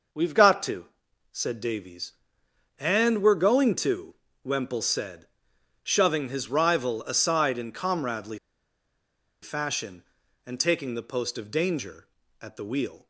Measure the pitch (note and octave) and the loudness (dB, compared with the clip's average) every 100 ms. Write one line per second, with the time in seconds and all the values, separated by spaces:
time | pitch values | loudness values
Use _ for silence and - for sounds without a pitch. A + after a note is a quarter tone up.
0 | _ D3+ E3 D3 G3+ F#3 - G2 F2 _ | _ -2 0 8 8 8 -2 -6 -10 _
1 | _ _ _ - C3+ A#2 A#2 A2 F2+ F2 | _ _ _ -8 -6 -4 -4 -4 -8 -14
2 | - _ _ _ _ _ _ _ D3 G3+ | -16 _ _ _ _ _ _ _ -2 2
3 | A#3 A3 G3+ F#3+ F#3 B3+ C4 F#3 C#3+ G#2+ | 2 4 4 4 4 4 4 2 0 0
4 | E2 - _ _ B2+ C#3 B2+ A#2+ - - | -4 -20 _ _ -4 -4 -2 -4 -2 -4
5 | G2+ F2 - _ _ _ _ _ - - | -6 -12 -20 _ _ _ _ _ -2 2
6 | F#3 D3+ C3 C3+ A2 C#3+ E3 E3+ B2 A2+ | 4 2 -2 -6 -2 2 2 2 0 -4
7 | C3+ B2 E3+ E3 D3 A#2+ A#2 A2+ F#3 F3+ | -4 -2 0 2 2 0 -6 -6 -2 -2
8 | C3 A2+ G#2 G#2+ _ _ _ _ _ _ | -2 -6 -8 -12 _ _ _ _ _ _
9 | _ _ _ _ - D3+ D3 - G#2 F2+ | _ _ _ _ -10 -6 -4 -4 -8 -14
10 | _ _ _ _ - B2+ E3+ E3+ C3+ A#2 | _ _ _ _ -14 -2 0 0 -2 -6
11 | A2+ B2+ A#2 - G#2 D3 F#3 D#3 G2+ D#2+ | -4 -4 -4 -6 -4 -2 0 -2 -6 -14
12 | _ _ _ _ A2 - G#2 C#3 A2 E2+ | _ _ _ _ -16 -10 -6 -4 -4 -6